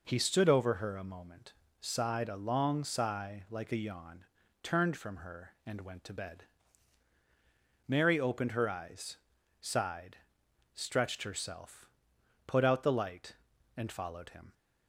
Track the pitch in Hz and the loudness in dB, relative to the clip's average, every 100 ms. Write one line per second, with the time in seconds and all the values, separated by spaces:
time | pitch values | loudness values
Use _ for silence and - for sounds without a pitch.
0 | - 123 - 185 185 135 120 110 107 98 | 0 0 4 6 8 8 6 0 -2 -4
1 | 95 92 87 85 - - _ _ - - | -8 -10 -14 -18 -20 -20 _ _ -6 -2
2 | 117 117 113 98 104 127 143 147 139 - | 0 0 -2 -4 0 2 4 2 -2 0
3 | 113 101 101 104 95 110 110 117 107 90 | 0 0 -6 -10 -10 -8 -2 -2 -2 -8
4 | 82 87 - _ _ _ - 170 175 151 | -14 -18 -20 _ _ _ 0 2 2 0
5 | 107 92 90 85 92 _ - 107 92 90 | -8 -8 -10 -12 -16 _ -10 -10 -10 -14
6 | - 104 92 85 - _ _ _ _ _ | -12 -8 -8 -10 -20 _ _ _ _ _
7 | _ _ _ _ _ _ _ _ - 135 | _ _ _ _ _ _ _ _ 0 4
8 | 165 160 127 120 123 110 113 90 82 - | 4 4 2 0 0 2 0 -2 -10 -12
9 | - - _ _ _ _ - 123 95 85 | -14 -14 _ _ _ _ 0 0 0 -4
10 | 90 - _ _ _ _ _ - - 127 | -12 -20 _ _ _ _ _ -12 0 2
11 | 120 - 104 92 - 85 90 - - _ | 2 -2 -6 -6 -8 -10 -14 -20 -20 _
12 | _ _ _ _ - 131 127 131 147 123 | _ _ _ _ 2 6 6 6 4 2
13 | 95 90 - - _ _ _ - 113 - | -2 -8 -18 -20 _ _ _ -8 -6 -4
14 | 87 85 87 85 85 _ _ _ | -6 -8 -14 -16 -18 _ _ _